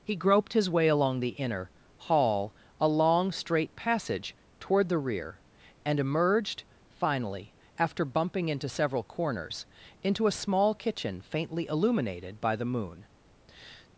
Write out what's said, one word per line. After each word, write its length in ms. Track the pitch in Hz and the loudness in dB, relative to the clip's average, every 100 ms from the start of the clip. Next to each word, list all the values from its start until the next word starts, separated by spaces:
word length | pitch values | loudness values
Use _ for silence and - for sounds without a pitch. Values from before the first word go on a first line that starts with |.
He 120 | - | -6
groped 380 | 196 185 202 - | 0 4 4 4
his 160 | 226 185 | 0 2
way 180 | 165 160 | 4 4
along 320 | 147 135 131 | 4 2 2
the 100 | 123 | -2
inner, 400 | - 127 98 92 _ _ _ | -2 -4 -4 -6 _ _ _
hall, 580 | - 160 123 104 104 - - _ | 0 4 4 2 -2 -10 -20 _
a 80 | 156 | 0
long, 440 | 156 160 170 190 | 4 4 4 0
straight 440 | - - 165 156 | -4 0 0 0
passage 600 | - 233 233 - 95 - - _ _ | -6 -2 -2 -2 -6 -6 -16 _ _
toward 300 | - 196 185 | 0 2 2
the 80 | 170 | 0
rear; 460 | 135 98 78 - _ _ - _ | 0 -4 -6 -14 _ _ -20 _
and 140 | 147 151 | -2 0
emerged, 640 | 135 151 175 214 208 - - _ _ | 0 2 2 2 -2 -10 -14 _ _
finally, 680 | - 170 139 110 98 104 _ _ - | -4 -2 0 -4 -8 -12 _ _ -2
after 280 | 165 - | -2 0
bumping 440 | 147 160 170 196 165 | -2 0 -2 -2 -2
into 180 | 139 | -2
several 380 | 131 - 147 127 | -4 -2 0 0
corners, 640 | - - 165 107 80 - - - - - | -4 -4 -2 -4 -6 -12 -14 -20 -20 -6
into 240 | 196 202 220 | -2 2 0
a 40 | |
small 420 | - - 190 208 | 0 -2 2 2
kitchen 460 | 208 233 - 110 92 | 0 -4 -4 -6 -6
faintly 460 | - 156 160 165 160 | -6 -4 -4 -4 -2
illuminated 720 | 151 214 233 113 90 92 107 | 0 2 2 -2 -6 -10 -4
by 160 | 113 | -2
the 100 | 110 | 0
moon. 420 | 120 123 92 85 104 _ _ _ - - - - - | -2 -2 -4 -10 -20 _ _ _ -20 -20 -20 -20 -20